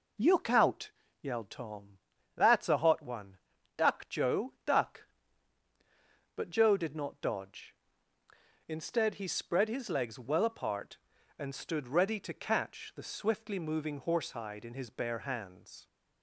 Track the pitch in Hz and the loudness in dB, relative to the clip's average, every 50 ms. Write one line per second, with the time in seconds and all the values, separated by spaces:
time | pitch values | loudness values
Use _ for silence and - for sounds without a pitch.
0 | _ _ _ - 208 311 381 - - - 247 233 185 135 113 _ - - _ _ | _ _ _ 2 6 6 6 6 4 4 6 6 6 6 4 _ -12 -16 _ _
1 | _ _ _ _ - 139 123 117 107 101 - - 123 107 107 101 101 101 98 _ | _ _ _ _ -4 -4 -2 -2 -4 _ -10 -10 -8 -8 -8 -10 -12 -16 -20 _
2 | _ _ _ _ _ _ _ - 190 226 240 233 - - 156 123 143 165 156 - | _ _ _ _ _ _ _ 4 6 6 6 4 4 2 2 6 6 4 4 4
3 | 147 123 123 110 101 98 98 _ _ _ _ _ _ _ _ - 160 208 - - | 0 -8 -8 -8 -8 -14 -18 _ _ _ _ _ _ _ _ 2 2 2 2 0
4 | - _ - 156 139 127 139 180 240 269 _ _ _ - 269 180 127 - _ - | -14 _ -2 0 2 2 2 0 -2 -6 _ _ _ 2 2 2 2 0 _ -20
5 | - _ _ _ _ _ _ _ _ _ _ _ _ _ _ _ _ _ _ _ | -20 _ _ _ _ _ _ _ _ _ _ _ _ _ _ _ _ _ _ _
6 | _ _ _ _ _ _ _ - - 180 160 226 220 220 202 175 165 147 139 160 | _ _ _ _ _ _ _ -8 -8 -4 2 4 6 6 6 4 2 -4 -2 -4
7 | 147 139 - _ - 131 110 95 95 95 - - - - _ _ _ _ _ _ | -6 -6 -6 _ -2 -2 -2 -2 -6 -10 -16 -20 -20 -20 _ _ _ _ _ _
8 | _ _ _ _ _ _ - _ _ _ _ _ _ - 160 156 - - - 240 | _ _ _ _ _ _ -20 _ _ _ _ _ _ -8 -6 -6 -6 -2 0 0
9 | 220 220 175 160 190 175 - - - _ 170 175 214 214 226 277 233 - 170 139 | 0 0 0 -2 -6 -6 -6 -6 -4 _ 2 2 2 2 0 -6 -4 -2 -2 -2
10 | 127 113 107 131 117 120 147 170 208 226 220 - 131 113 101 101 - - - _ | -2 -2 -6 -12 -4 -2 0 2 2 0 -2 -2 -2 -2 -2 -2 -4 -10 -16 _
11 | _ _ _ _ _ _ _ - 147 135 135 - - - 170 151 131 123 131 170 | _ _ _ _ _ _ _ -8 -8 -6 -6 -8 -6 -4 -4 -4 -2 0 2 2
12 | 190 196 220 208 - - 160 _ - - 214 165 113 - - - - - _ - | 2 2 0 -6 -6 -10 -10 _ -2 0 0 0 0 -4 -10 -16 -16 -14 _ -12
13 | - - - - - 208 208 - _ - 202 185 160 156 156 160 143 151 147 139 | -12 -10 -10 -2 -2 -2 -2 -2 _ -6 -6 -4 -2 -2 -2 -2 -2 -4 -6 -4
14 | - 170 170 165 - - - 123 110 107 104 107 113 117 117 131 127 110 _ - | -2 0 0 0 0 -4 -8 -8 -6 -6 -8 -8 -10 -10 -8 -8 -10 -8 _ -4
15 | 123 117 117 113 - 139 131 117 101 92 92 95 98 - - - - _ _ _ | -4 -2 -2 -4 -4 -4 -4 -4 -6 -10 -14 -20 -20 -20 -20 -20 -20 _ _ _
16 | _ _ _ _ | _ _ _ _